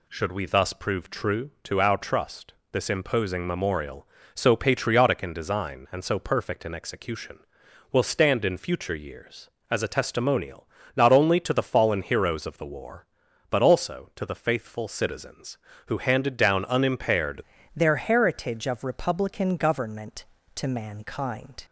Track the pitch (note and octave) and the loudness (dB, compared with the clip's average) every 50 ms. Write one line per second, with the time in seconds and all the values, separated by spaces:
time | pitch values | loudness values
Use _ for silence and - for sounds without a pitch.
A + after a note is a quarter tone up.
0 | _ _ - - A2 F2+ F2+ G2+ F#2+ - - G2 F#2 - - _ - A2 G2 F#2 | _ _ -6 -6 -4 -4 -4 -6 -4 2 2 2 2 2 -2 _ -4 -2 -2 -2
1 | E2+ - - - - G#2+ G2+ A2+ C3+ D3+ _ _ _ - G2+ F#2+ F#2+ G#2 G2+ G2 | -4 -10 -12 -4 -2 -2 -2 -2 -4 -10 _ _ _ -2 0 2 4 4 2 0
2 | - - C3+ A#2 D#2+ - - - - - _ _ _ _ - G2+ - - G#2 F#2+ | 0 -2 -2 -2 -2 -4 -12 -18 -20 -20 _ _ _ _ -8 -6 -4 -2 -4 -4
3 | F2+ - - A#2 A2 F#2+ F2+ F2+ F2 F2+ F2 F2+ F#2+ G2+ F#2+ E2 D2 C#2 C2+ C#2 | -4 -2 -2 -2 -2 -2 -4 -4 -4 -4 -4 -2 -2 -2 0 -2 -4 -6 -10 -14
4 | - _ _ - - - _ - - C3 A#2 - - C3+ C3 - - A#2 A2 A#2+ | -18 _ _ -20 -20 -18 _ 2 4 4 4 6 4 0 0 2 0 2 4 6
5 | B2+ A#2+ F#2 - - F2+ D#2+ E2 D#2+ E2 G2+ G#2 F2+ D2 C#2 B1+ C2+ - - F#2 | 6 4 4 0 -4 -8 -6 -6 -4 -4 -2 -2 -4 -6 -10 -14 -14 -12 -12 -10
6 | - - A2+ F#2+ _ - C#3 B2 - - F2+ _ - E2 E2 E2 - - - - | -4 -4 -4 -4 _ 0 -2 -2 -2 -4 -10 _ -8 -10 -10 -8 -10 -12 -14 -12
7 | - - A#2 - - - - - _ _ _ _ _ - - - _ _ - C3 | -10 -10 -10 -10 -10 -16 -16 -20 _ _ _ _ _ -20 -20 -20 _ _ 2 2
8 | A#2+ - - - D#3+ D3 C3+ A2+ G2+ F#2+ F#2 F2+ - - F3 - - - E2+ D2+ | 2 2 4 4 4 4 4 2 0 -2 -2 -4 -2 -4 -4 -4 -2 -8 -8 -8
9 | D2 C#2 B1+ B1 - - - - - _ _ _ _ _ A#2+ G#2 A2 G#2 - C#3 | -8 -12 -14 -16 -18 -20 -20 -20 -20 _ _ _ _ _ -2 -2 -2 -2 -2 -2
10 | B2 - - A#2+ A#2+ C#3 C#3 A2 D#2 C2+ C2 - _ _ _ - - - _ C3 | -2 -2 -4 -2 0 0 0 0 -2 -6 -12 -18 _ _ _ -20 -20 -8 _ 4
11 | A#2+ A#2+ B2+ C#3 D#3 D#3+ E3+ F3+ - - C#3 A#2+ A2 - - A#2+ A2+ A2 G#2 G2 | 8 8 8 8 8 6 4 2 2 0 0 0 -2 2 4 4 4 4 2 0
12 | F#2 - B2 A2 G2 F2 D#2+ D#2 - - - _ - C#2+ C#2+ C#2 B1+ A#1+ - F#2 | 0 0 0 2 2 2 0 -2 -6 -10 -10 _ -12 -10 -10 -12 -12 -14 -16 -18
13 | _ _ _ _ _ _ _ _ _ _ - G2+ A#2 D3 F3 - - - C2+ C2 | _ _ _ _ _ _ _ _ _ _ 2 4 6 6 6 4 2 -10 -10 -14
14 | C#2+ - _ - G#2+ F#2+ F#2 - _ A#2+ A#2+ A2+ - - - A#2+ A2+ G#2 - - | -14 -18 _ -10 -6 -6 -6 -4 _ -2 -2 -2 -4 -10 -10 -8 -8 -8 -2 -2
15 | A2+ F2 D2 - - C2+ - - - - - _ _ - - - _ - A2 G2+ | -2 -2 -2 -8 -12 -18 -20 -18 -18 -20 -20 _ _ -20 -20 -20 _ -4 -4 -2
16 | - B2+ C3 C3 C3+ C#3+ B2+ A2+ A2+ G2+ G2 F#2+ G2 - B2 B2+ C3+ C3 C3 - | 2 2 2 2 2 -2 2 4 4 4 4 2 2 2 2 2 2 2 0 -2
17 | - - G#2+ F2 D#2 D2 C#2+ C#2+ - _ _ _ - _ - D3 E3 D#3 D3+ B2 | 0 0 2 2 0 -2 -6 -10 -16 _ _ _ -20 _ -2 2 2 2 2 0
18 | - - A3 B3 A#3 F#3 - - - C3 A#2 A2+ - C3+ B2 - - C3 B2 - | 0 2 2 4 4 2 0 -2 -6 -8 -6 -4 -4 -4 -4 -4 -4 -8 -6 -2
19 | - F3+ E3+ F3 G3 G3 - - F#3+ F#3 F#3 F3 - D#3 D#3+ - A#2+ G#2+ G#2+ G#2+ | -2 -2 0 0 -2 -4 -2 -2 0 0 0 2 2 0 0 0 -4 -6 -6 -10
20 | G#2+ G#2+ _ - - _ _ _ _ _ _ - - C3+ B2+ A#2+ G#2+ G#2+ G#2 G#2+ | -12 -12 _ -16 -18 _ _ _ _ _ _ -6 -4 -2 -2 -4 -6 -8 -10 -10
21 | A2 - - - C#3 B2+ A2 G#2+ - C#3+ B2+ - - _ | -12 -10 -6 -4 -4 -4 -4 -8 -10 -16 -18 -18 -18 _